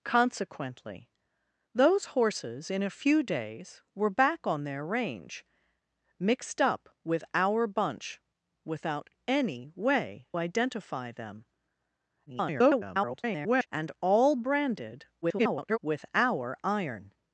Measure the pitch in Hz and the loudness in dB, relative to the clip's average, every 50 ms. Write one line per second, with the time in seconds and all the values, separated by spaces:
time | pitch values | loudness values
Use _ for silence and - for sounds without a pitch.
0 | _ - - 240 240 247 - - 196 _ - - 147 127 127 - _ 110 95 - | _ 4 4 4 4 4 0 -4 -8 _ -6 -8 -8 -8 -8 -12 _ -12 -12 -12
1 | 117 _ _ _ _ _ _ _ _ _ _ _ _ _ _ 226 262 320 381 403 | -16 _ _ _ _ _ _ _ _ _ _ _ _ _ _ 4 6 6 6 4
2 | - - - 269 233 214 - - - 120 117 127 160 - 190 190 196 196 - - | 0 -2 0 2 2 2 2 -2 -8 -8 -10 -10 -6 -4 -2 -2 -2 -4 -4 0
3 | - 277 294 311 277 214 175 127 110 107 110 117 180 - - - _ _ _ 196 | 2 4 4 4 2 0 -2 -2 -2 -6 -10 -12 -14 -18 -20 -20 _ _ _ 0
4 | 208 214 190 - 262 285 339 - - 208 165 147 147 143 139 139 147 160 208 247 | 0 0 4 4 4 4 4 0 -2 -2 -2 0 -2 -4 -4 -6 -4 -4 -2 -2
5 | 240 170 117 95 71 - - - _ _ _ _ _ _ _ _ _ _ _ _ | -2 -4 -6 -8 -12 -14 -16 -18 _ _ _ _ _ _ _ _ _ _ _ _
6 | _ _ _ _ 175 202 247 - - - - - 285 240 143 - _ - _ _ | _ _ _ _ 2 2 2 0 -2 -12 0 2 2 2 2 -2 _ -20 _ _
7 | _ 160 165 160 - _ - 170 185 196 214 226 233 214 196 214 202 156 113 - | _ -2 -2 -2 -2 _ 0 2 2 2 2 2 0 0 0 0 0 0 -2 -6
8 | - - - _ _ _ _ _ _ _ _ _ _ 160 160 151 - 165 151 147 | -10 -14 -14 _ _ _ _ _ _ _ _ _ _ -8 -8 -4 -4 -4 -4 -4
9 | - - _ _ _ - 262 294 269 185 131 120 123 147 165 180 196 262 285 247 | -6 -12 _ _ _ 0 0 2 2 0 -2 -6 -12 -14 -10 -2 0 2 2 2
10 | 151 98 101 120 - _ - 170 170 175 - - - - - 220 - - 156 131 | 0 -4 -10 -14 -14 _ -4 -4 -4 0 0 0 0 0 -2 -6 -8 -6 -6 -6
11 | 123 120 120 - 117 107 101 110 113 _ _ _ _ _ _ _ _ _ _ _ | -6 -8 -8 -10 -10 -10 -10 -14 -18 _ _ _ _ _ _ _ _ _ _ _
12 | _ _ _ _ _ 147 127 123 185 151 156 131 240 277 294 240 202 196 175 190 | _ _ _ _ _ -10 -4 -4 -2 -2 2 4 6 6 6 4 0 -2 0 0
13 | 202 - 254 - - 240 196 151 147 196 247 262 247 _ - 156 160 151 - _ | 0 0 -4 -4 -4 -4 -2 -2 0 0 0 0 0 _ -4 -4 -4 -4 -6 _
14 | - 185 196 226 254 285 302 247 226 262 285 285 294 269 214 151 120 110 113 135 | 2 4 6 6 6 6 4 2 0 0 0 0 0 -2 -2 -4 -6 -10 -12 -14
15 | - _ _ _ - 170 165 202 233 196 170 131 - - 214 - - 151 156 139 | -18 _ _ _ -2 -2 2 2 2 2 2 -2 -2 -2 -4 -2 0 -2 -4 -4
16 | - _ - 202 240 254 214 143 123 120 135 _ - 185 208 214 180 143 117 101 | -4 _ 0 2 2 2 0 0 -2 -4 -6 _ -2 -2 0 0 -2 -4 -6 -8
17 | 98 101 _ _ _ _ | -12 -18 _ _ _ _